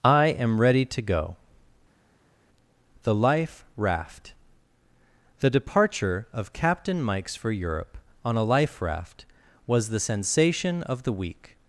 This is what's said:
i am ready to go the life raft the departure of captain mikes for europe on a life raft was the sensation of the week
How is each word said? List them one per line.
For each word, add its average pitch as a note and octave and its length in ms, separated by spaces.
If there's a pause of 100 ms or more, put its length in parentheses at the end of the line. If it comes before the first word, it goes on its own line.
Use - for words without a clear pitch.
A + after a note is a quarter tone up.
i D3 240 (120)
am A2+ 200
ready B2+ 240
to - 180
go F2 340 (1700)
the A2 100
life C#3 540 (100)
raft F2+ 560 (1080)
the C3+ 100
departure A#2+ 840
of A2+ 200
captain F3 500
mikes G2 320
for - 160
europe F2 480 (260)
on A#2+ 100
a A2+ 80
life C3+ 380
raft E2 460 (400)
was A#2 240
the A2 80
sensation E3 880
of B2+ 180
the A#2+ 100
week F#2 440 (120)